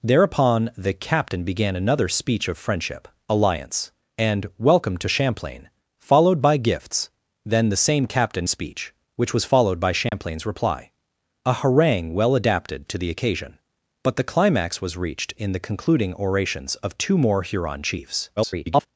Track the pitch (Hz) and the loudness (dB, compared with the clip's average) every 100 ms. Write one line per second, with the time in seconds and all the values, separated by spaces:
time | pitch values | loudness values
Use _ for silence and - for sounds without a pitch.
0 | 113 135 196 - 131 113 113 - 95 92 | 4 4 4 4 4 4 0 -2 -4 -4
1 | - 160 - 90 87 95 104 92 98 143 | -2 -2 -2 -4 -4 -2 0 0 0 2
2 | 92 - - 110 - 82 - 95 - - | 0 -2 -2 -2 -2 -4 -4 -4 -4 -10
3 | - _ - 107 101 80 69 - - _ | -16 _ 0 2 4 2 -4 -8 -8 _
4 | _ - 110 104 98 - 120 175 110 87 | _ -2 0 0 -4 0 4 4 2 -4
5 | 98 - 139 107 76 64 - _ _ _ | -2 0 -2 -2 -10 -12 -20 _ _ _
6 | - 143 175 170 147 151 113 82 - - | 4 4 6 4 2 2 0 -2 -4 -8
7 | - _ _ _ 104 113 113 98 - 151 | -8 _ _ _ 0 2 2 2 0 0
8 | 131 131 113 - 87 - 85 - - _ | 0 0 0 -2 -4 -6 -8 -10 -14 _
9 | _ - 120 117 - 135 107 87 90 90 | _ -4 -2 -2 4 4 4 2 0 0
10 | 117 104 87 80 107 - 110 69 - _ | -4 -6 -8 -8 -8 -4 -2 -4 -10 _
11 | _ _ _ _ 127 123 131 131 160 101 | _ _ _ _ -4 0 2 4 4 2
12 | 82 87 113 131 110 90 - 71 71 90 | -2 0 2 2 2 0 -2 -12 -8 -6
13 | 87 82 120 85 69 - _ _ _ _ | -4 -2 -4 -4 -8 -18 _ _ _ _
14 | 131 - 131 - 202 123 82 - 92 85 | -4 -2 -2 2 2 2 -2 -4 -6 -4
15 | 87 67 - - 101 92 - 101 - 156 | -6 -4 -10 -6 -4 -4 -4 -4 0 2
16 | 95 90 98 98 92 - 69 - 98 - | 0 -2 -2 0 -2 -6 -8 -8 -8 -6
17 | - 190 120 98 90 98 82 71 73 82 | 0 4 4 2 0 -4 -4 -6 -6 -8
18 | - - - - 113 85 78 80 - | -8 -10 -6 -4 -2 -4 0 0 0